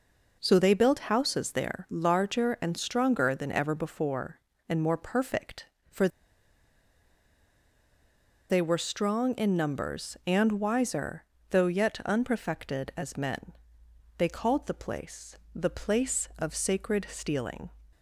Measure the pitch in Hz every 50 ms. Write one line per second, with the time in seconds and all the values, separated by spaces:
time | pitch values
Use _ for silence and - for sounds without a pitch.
0 | _ _ _ _ _ _ _ _ - - 202 185 180 190 202 190 226 254 294 -
1 | - - 208 240 285 - - - - - - 131 - - - - 185 _ - 165
2 | 165 170 175 185 196 202 - 240 240 240 240 - - 165 165 - - - - 240
3 | 254 269 247 - 131 127 135 143 147 139 - 92 143 151 156 156 165 156 - -
4 | 160 143 135 127 - - 156 _ _ _ _ _ _ - 170 160 156 160 165 165
5 | - - - 247 262 - - - - - - - - _ _ _ _ _ - -
6 | 190 180 _ _ _ _ _ _ _ _ _ _ _ _ _ _ _ _ _ _
7 | _ _ _ _ _ _ _ _ _ _ _ _ _ _ _ _ _ _ _ _
8 | _ _ _ _ _ _ _ _ _ _ 190 180 175 156 170 165 - - - -
9 | 208 202 208 226 247 254 247 - 220 202 190 170 156 147 139 - - 73 71 -
10 | - - - - _ 175 185 196 220 220 214 202 208 208 226 254 254 - - 151
11 | - - - 160 _ _ _ _ _ _ - 185 180 180 175 190 214 220 - -
12 | - - 196 233 254 - 240 - - - 160 - - - 139 135 135 - - -
13 | 139 - - - 139 135 120 - - - - - - - - - - - - -
14 | - - _ - 175 165 - - - 226 262 294 - - 165 - - - 113 71
15 | - - - - - - - - - - - - 165 170 - - - - 208 196
16 | - - - - - - - - 160 160 - - - - 190 196 - - 214 208
17 | 196 - - - - - 147 135 117 104 - - - 175 - - - - - _